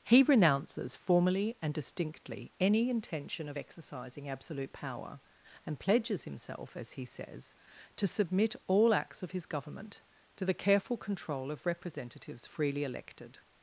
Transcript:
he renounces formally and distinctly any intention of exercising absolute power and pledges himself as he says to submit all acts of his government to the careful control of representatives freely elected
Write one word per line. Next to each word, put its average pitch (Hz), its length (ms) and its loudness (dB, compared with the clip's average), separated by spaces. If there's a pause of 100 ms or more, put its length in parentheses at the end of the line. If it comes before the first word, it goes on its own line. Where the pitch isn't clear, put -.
he 254 200 8
renounces 160 720 4
formally 180 680 2
and 147 140 -2
distinctly - 840 -6
any 214 300 4
intention 165 580 -4
of 143 120 -6
exercising 139 720 -10
absolute 135 420 -6
power 127 480 -8 (480)
and 147 140 -4
pledges 208 420 2
himself - 540 -10
as - 160 -10
he 127 120 -8
says - 500 -12 (420)
to 202 100 2
submit 196 480 2 (140)
all 214 260 6
acts - 300 -4
of - 80 -10
his 180 140 -4
government 147 560 -8 (340)
to 185 80 -2
the 180 100 0
careful 202 420 2
control 143 540 -4
of 151 160 -6
representatives 135 800 -6
freely 143 380 -2
elected 123 560 -10 (220)